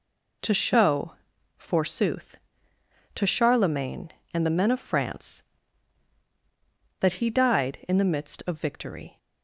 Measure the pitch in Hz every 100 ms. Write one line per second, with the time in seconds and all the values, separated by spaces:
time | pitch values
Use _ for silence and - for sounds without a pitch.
0 | _ _ _ _ - 202 - 247 185 143
1 | - - _ _ _ _ - 170 151 -
2 | 190 - - - _ _ _ _ _ _
3 | _ - 202 - 233 247 180 143 131 131
4 | 160 - _ 170 160 165 208 247 - 147
5 | 120 - - - _ _ _ _ _ _
6 | _ _ _ _ _ _ _ _ _ _
7 | 190 - 233 233 254 180 131 - - 185
8 | 196 151 - - - 156 147 - 131 78
9 | 170 _ _ _